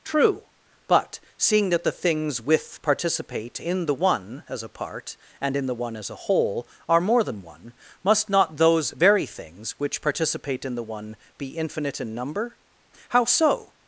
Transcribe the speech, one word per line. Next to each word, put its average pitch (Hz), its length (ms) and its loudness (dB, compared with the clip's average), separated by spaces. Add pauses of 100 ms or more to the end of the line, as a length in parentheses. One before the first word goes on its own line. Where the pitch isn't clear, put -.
True. 220 400 2 (440)
But, - 340 2 (160)
seeing 208 320 2
that 170 160 0
the 160 60 2
things 156 500 -2
with 151 400 0
participate 127 760 -2
in 175 260 -2
the 147 80 2
one 127 560 -2
as 117 120 -8
a 110 60 -10
part, 101 480 -10 (240)
and 139 160 -2
in 139 100 0
the 127 100 -2
one 117 200 -6
as 107 140 -8
a 113 60 -8
whole, 120 520 0 (220)
are 170 100 6
more 214 240 2
than 117 180 -6
one, 85 320 -18 (300)
must 202 260 2
not 190 280 2
those 160 340 4
very 175 380 2
things 90 500 -10
which - 240 -4
participate 143 640 -2
in 127 100 -4
the 120 80 -4
one 107 320 -8 (220)
be 139 120 -8
infinite 151 520 -4
in 113 140 -6
number? 160 420 -6 (520)
How 240 160 4
so? - 480 2 (160)